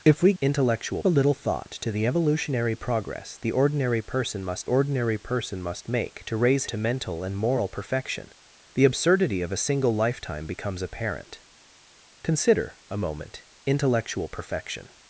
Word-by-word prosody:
If 155 0 +6
we 190 +3 +8
intellectual 135 -4 +1
a 180 -5 +4
little 140 +1 +5
thought 140 - -4
to 115 - -1
the 105 +1 0
evolutionary 135 -5 +1
progress 115 -3 -4
the 115 - 0
ordinary 130 -3 +2
person 110 -4 -3
must 90 0 -5
ordinary 130 -4 +1
person 110 -4 -4
must 85 0 -7
make - - -2
to 115 - -3
raise 130 +4 +4
to - - -5
mental 110 -6 -2
and 95 +1 -4
moral 115 -2 +1
perfection, 130 +7 -4 0.4
the 130 - +4
absurdity 165 - +5
of 90 +2 -4
a - - -2
single 135 -5 +2
lifetime 110 -9 -2
becomes 95 +2 -6
apparent. 90 - -6 0.8
Consider, 165 +8 +3
a 100 - -5
moment, 75 -7 -6 0.2
intellectual 135 -5 +1
perfection. - - -7
120 Hz, 150 wpm, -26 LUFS, 105-140 Hz, 0.8 s, we